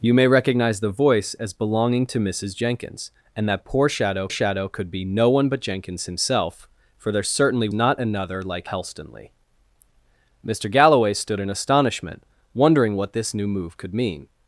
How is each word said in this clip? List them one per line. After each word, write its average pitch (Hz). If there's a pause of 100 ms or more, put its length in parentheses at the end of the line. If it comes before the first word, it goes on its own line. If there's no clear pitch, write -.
You 117
may 127
recognize 123
the 107
voice 113
as 107
belonging 120
to 123
Missus 98
Jenkins, - (240)
and 107
that 98
poor 139
shadow 98
shadow 98
could 92
be 95
no 107
one 139
but 131
Jenkins 92
himself, 90 (300)
for 107
there 101
certainly 120
not 120
another 95
like 90
Helstonleigh. 80 (1120)
Mister 107
Galloway 127
stood 101
in 98
astonishment, 120 (320)
wondering 127
what 98
this 113
new 101
move 95
could 90
mean. 92 (220)